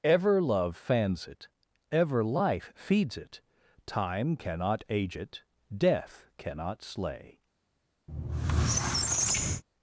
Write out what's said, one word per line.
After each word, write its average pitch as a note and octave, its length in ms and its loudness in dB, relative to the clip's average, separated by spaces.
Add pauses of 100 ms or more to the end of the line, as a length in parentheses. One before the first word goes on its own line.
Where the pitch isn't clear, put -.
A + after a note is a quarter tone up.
Ever F#3 380 4
Love F#2+ 340 2
fans G#2 520 0
it; - 200 -16 (440)
Ever D3 320 2
Life A#2+ 500 0
feeds F#3+ 440 0
it; - 240 -16 (420)
Time G#2+ 520 0
cannot F#2 520 -2
age G2+ 280 -2
it; - 300 -12 (320)
Death D#3 500 0 (100)
cannot E2+ 480 -8
slay. G#2+ 560 -8 (2500)